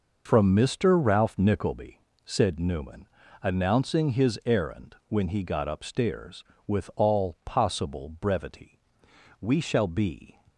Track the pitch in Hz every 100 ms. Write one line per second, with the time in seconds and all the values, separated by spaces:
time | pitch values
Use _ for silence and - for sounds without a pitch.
0 | _ _ - 120 98 98 131 - 185 180
1 | 123 101 110 - 98 98 85 - - _
2 | _ _ - - 104 80 87 85 62 -
3 | - _ - - 101 92 90 117 135 165
4 | 156 117 131 104 - 113 76 - - -
5 | _ 107 90 104 90 80 73 76 - -
6 | 113 55 71 - _ _ - 101 - -
7 | 107 104 95 - - - 104 - 85 69
8 | 69 82 101 92 76 - 62 _ _ _
9 | _ - - _ 98 156 - 127 101 85
10 | 101 64 55 _ _